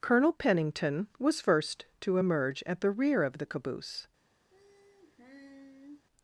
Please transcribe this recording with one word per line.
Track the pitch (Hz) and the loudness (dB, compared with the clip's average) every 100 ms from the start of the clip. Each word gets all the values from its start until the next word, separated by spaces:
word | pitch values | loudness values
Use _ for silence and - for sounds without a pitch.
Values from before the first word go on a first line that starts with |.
Colonel | - 240 302 | 4 4 4
Pennington | 330 254 180 156 - 156 147 208 _ | 2 2 2 2 -2 -2 -2 -6 _
was | 269 311 | -2 0
first | - 156 - - - _ | 2 2 2 -12 -16 _
to | - 185 | -2 0
emerge | 190 160 131 139 - | 2 0 -2 -4 -8
at | 180 | -2
the | 202 | -2
rear | 202 277 262 | 0 0 2
of | 139 143 | 0 -4
the | 147 | -8
caboose. | 139 131 123 - - - _ _ _ _ 381 403 403 403 _ 330 _ 247 277 277 269 269 269 277 294 _ _ | -6 -6 -8 -10 -14 -16 _ _ _ _ _ _ _ _ _ _ _ -20 -20 -20 -20 -20 -20 -20 -20 _ _